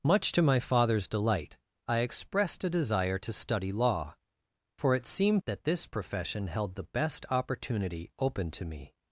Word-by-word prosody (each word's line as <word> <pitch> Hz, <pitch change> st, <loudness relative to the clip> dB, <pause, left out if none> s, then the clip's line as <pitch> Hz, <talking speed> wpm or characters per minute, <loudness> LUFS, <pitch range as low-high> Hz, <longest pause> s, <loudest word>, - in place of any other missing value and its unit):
Much 180 Hz, +9 st, +5 dB
to 175 Hz, -, +4 dB
my 135 Hz, -5 st, +5 dB
father's 120 Hz, -5 st, +2 dB
delight, 105 Hz, -6 st, -1 dB, 0.3 s
I 115 Hz, -1 st, +2 dB
expressed 190 Hz, +12 st, +1 dB
a 180 Hz, -, 0 dB
desire 110 Hz, -, +1 dB
to 110 Hz, +4 st, -5 dB
study 105 Hz, -3 st, 0 dB
law, 100 Hz, -9 st, 0 dB, 0.6 s
for 135 Hz, -3 st, +3 dB
it 130 Hz, -2 st, -4 dB
seemed 195 Hz, -, +4 dB
that -, -, -5 dB
this 165 Hz, +3 st, +2 dB
profession 100 Hz, -1 st, -5 dB
held 95 Hz, +1 st, -4 dB
the -, -, -7 dB
best 155 Hz, -1 st, -2 dB
opportunity 110 Hz, -9 st, -3 dB
open 110 Hz, -12 st, -1 dB
to 90 Hz, -, -6 dB
me. 75 Hz, -4 st, -12 dB
115 Hz, 165 wpm, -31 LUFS, 95-135 Hz, 0.6 s, Much